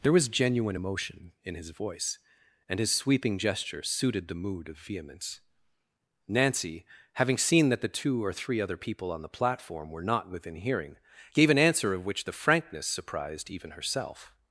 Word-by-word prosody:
There 140 - +4
was 170 -5 +7
genuine 120 -3 +2
emotion 95 -1 -6
in 90 -2 -8
his 80 0 -12
voice, - - -4 0.5
and 95 - -2
his 110 -1 +2
sweeping 130 -7 +3
gesture - - -2
suited 100 -9 0
the - - -7
mood 90 -2 -7
of 75 - -13
vehemence. 80 -2 -9 0.8
Nancy, 105 -8 +1 0.3
having 130 0 +2
seen 165 -4 +6
that 120 - +1
the - - -2
two 125 -6 -1
or 95 - -1
three 115 0 -3
other 100 - -4
people 95 -5 -7
on 80 -1 -8
the 80 - -12
platform 85 -11 -3
were 80 +2 -10
not 115 -2 0
within 85 -2 -11
hearing, 85 - -4 0.4
gave 155 +1 +8
an 150 - +7
answer 150 - +6
of 90 0 -8
which 100 - -3
the - - -7
frankness 155 +1 +2
surprised 75 +1 -5
even - - -11
herself. - - -5
100 Hz, 180 wpm, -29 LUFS, 85-130 Hz, 0.8 s, gave